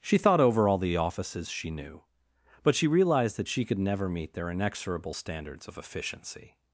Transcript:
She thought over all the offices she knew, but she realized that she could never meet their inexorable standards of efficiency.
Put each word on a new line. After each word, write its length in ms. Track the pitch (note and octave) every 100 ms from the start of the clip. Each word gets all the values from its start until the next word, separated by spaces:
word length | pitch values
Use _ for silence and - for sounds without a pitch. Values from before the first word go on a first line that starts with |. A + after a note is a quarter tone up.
She 160 | - G#3
thought 240 | G#3 F3+
over 260 | B2+ A2+ G#2
all 120 | G2
the 180 | F2+ E2+
offices 500 | E2 F2+ F#2 F2+ E2
she 220 | - E2
knew, 340 | D#2 D2 D#2 _ _ _ _ _ _
but 120 | D3+
she 120 | C#3 D#3
realized 500 | E3 F#3 C#3+ A2+ -
that 100 | -
she 160 | -
could 160 | A#2 G2
never 300 | G2 G2 F#2+
meet 240 | E2+ D#2
their 160 | - F2
inexorable 640 | F2+ G2+ - - E2+ E2
standards 560 | - - D#2+ D2 C#2+ -
of 100 | D#2+
efficiency. 760 | - F#2 - - - - - _ _